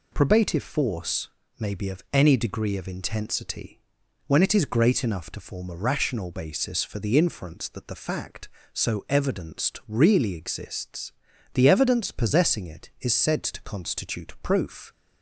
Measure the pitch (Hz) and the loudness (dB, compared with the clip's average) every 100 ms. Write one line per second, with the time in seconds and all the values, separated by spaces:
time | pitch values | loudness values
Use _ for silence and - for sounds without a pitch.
0 | _ - 143 220 220 143 - - 127 85 | _ 0 4 4 4 0 -2 -2 0 -2
1 | - - - _ _ _ 107 98 98 95 | -4 -8 -8 _ _ _ -4 -2 -4 -6
2 | - 139 147 131 110 110 107 98 90 90 | -2 4 6 6 2 -2 -2 -2 -4 -6
3 | - 110 107 - - 90 - _ _ _ | -2 -2 -2 -6 -6 -10 -10 _ _ _
4 | _ _ _ 143 190 208 151 117 117 120 | _ _ _ 4 6 4 2 4 4 4
5 | 120 98 - 101 - 92 92 85 110 143 | 0 -2 -6 -14 -10 -8 -8 -4 -2 0
6 | - 120 90 90 80 - - 85 - 104 | -2 -2 -4 -6 -8 -6 -6 -6 -6 -4
7 | 104 127 175 - 85 - - 98 - 92 | 2 4 4 -2 -12 -10 -10 -10 -10 -10
8 | - 180 - - - - _ - - 107 | -6 -6 -8 -14 -16 -18 _ -4 -2 -2
9 | - 143 139 95 82 - - - - 110 | 0 0 0 -4 -8 -6 -8 -8 -6 4
10 | 170 202 107 82 82 - - - - - | 6 6 2 -4 -8 -10 -8 -10 -10 -12
11 | - _ _ _ _ - 131 196 254 240 | -14 _ _ _ _ 4 6 6 4 2
12 | - - 113 160 - - 87 76 - _ | -2 -2 2 2 2 -2 -6 -12 -18 _
13 | 123 - - 156 - - - 101 87 - | -4 0 0 -2 -4 -10 -8 -8 -6 -8
14 | - - 82 - - 190 - - - _ | -8 -10 -10 -10 -2 0 -2 -8 -20 _
15 | _ _ | _ _